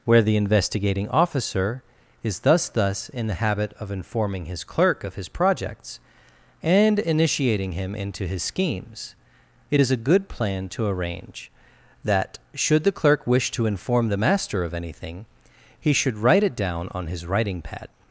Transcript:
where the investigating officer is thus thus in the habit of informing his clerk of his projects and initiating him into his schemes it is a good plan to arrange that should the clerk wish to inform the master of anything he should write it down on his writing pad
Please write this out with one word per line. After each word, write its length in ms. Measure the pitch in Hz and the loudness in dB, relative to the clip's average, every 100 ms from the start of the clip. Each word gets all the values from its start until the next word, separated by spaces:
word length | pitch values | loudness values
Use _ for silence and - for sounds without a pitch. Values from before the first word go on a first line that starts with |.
where 200 | - 117 | 6 4
the 140 | 107 107 | 6 2
investigating 680 | 101 104 - 104 101 98 104 | 4 2 2 0 0 0 0
officer 720 | 135 175 135 - 95 98 127 _ _ _ _ | 2 2 0 -2 -2 -2 -4 _ _ _ _
is 160 | 113 92 | -6 0
thus 300 | 131 170 - | 2 2 2
thus 380 | 120 98 98 - | 0 0 -2 -8
in 180 | 127 110 | -4 -4
the 80 | |
habit 400 | 85 110 104 107 - | 0 0 0 -4 -4
of 140 | 98 | -8
informing 540 | 98 - 117 104 95 82 | -6 -4 -2 -2 -2 -6
his 180 | 87 | -8
clerk 400 | - - 185 - | -6 2 2 2
of 120 | 95 - | -6 -8
his 120 | 90 | -10
projects 720 | - 185 147 - - - - _ _ _ _ _ _ | 0 0 0 -4 -10 -16 -18 _ _ _ _ _ _
and 380 | 156 196 214 208 | 2 4 4 2
initiating 760 | 165 156 160 - 131 104 95 | 2 2 2 2 2 2 0
him 200 | 87 95 | -4 -4
into 320 | 101 98 - 90 | -4 -6 -4 -4
his 160 | 92 | -4
schemes 720 | - - 185 95 - 113 - _ _ _ _ _ _ | -4 -2 -2 -2 -8 -16 -16 _ _ _ _ _ _
it 120 | 147 | 2
is 120 | 127 | 2
a 60 | 123 | 2
good 320 | 117 190 196 | 2 2 2
plan 400 | - 107 95 95 | -4 -2 -2 -4
to 180 | - 107 | -2 -2
arrange 640 | 92 87 87 - - - _ - _ _ _ | 0 -4 -6 -12 -16 -20 _ -20 _ _ _
that 320 | 104 98 - - _ | 0 0 0 -10 _
should 300 | - - 156 | -6 2 2
the 80 | 175 | 2
clerk 340 | - 147 147 | 2 2 2
wish 260 | - 123 - | 2 0 0
to 120 | - | -2
inform 440 | 110 98 - 120 113 | -2 -2 0 0 2
the 100 | 98 | 0
master 440 | 113 196 - 98 | 2 0 -2 -4
of 120 | 85 | -2
anything 500 | 85 85 80 85 87 110 _ _ _ _ _ | -4 -8 -10 -12 -12 -16 _ _ _ _ _
he 120 | 151 | 0
should 240 | 143 135 107 | 0 0 2
write 260 | 117 185 | 4 4
it 120 | 202 | 2
down 340 | 113 92 85 87 | 0 -2 -2 -4
on 160 | 90 82 | -6 -6
his 180 | 87 | -6
writing 380 | 85 101 104 90 | -2 -2 0 -4
pad 260 | - - - _ _ | -8 -12 -14 _ _